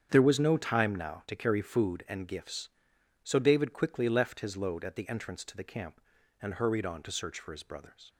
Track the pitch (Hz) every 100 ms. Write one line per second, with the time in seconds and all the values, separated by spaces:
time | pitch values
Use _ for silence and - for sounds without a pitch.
0 | _ 135 135 139 151 160 - 117 107 98
1 | 78 85 - 107 120 104 101 123 101 87
2 | - 101 87 90 - - - _ _ _
3 | _ _ - 135 127 147 147 - - -
4 | 120 117 120 - 107 98 95 85 95 -
5 | 101 113 - 90 - - - 110 85 _
6 | _ _ _ _ 104 95 117 110 95 80
7 | 85 - 87 - - 78 - 73 73 _
8 | -